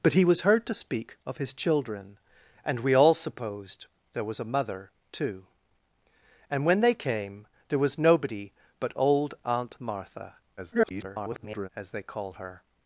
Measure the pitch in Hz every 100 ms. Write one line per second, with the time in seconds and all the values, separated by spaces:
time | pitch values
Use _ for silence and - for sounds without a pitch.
0 | 160 170 175 170 190 226 - - - 117
1 | 113 - - 131 135 - 170 151 117 104
2 | 98 101 _ _ _ _ - 123 131 131
3 | 151 156 - - 113 101 98 - - _
4 | _ 123 107 110 113 139 113 95 98 _
5 | _ - 143 95 92 _ _ _ _ _
6 | _ _ _ _ _ 139 151 190 240 240
7 | 139 110 101 101 107 _ _ 143 139 -
8 | 160 165 135 104 101 _ _ _ 127 -
9 | 135 143 147 - 123 120 120 - 120 101
10 | 95 - 98 _ _ - 92 233 226 92
11 | 95 101 104 117 104 104 95 - 95 107
12 | - 110 98 92 95 92 _ _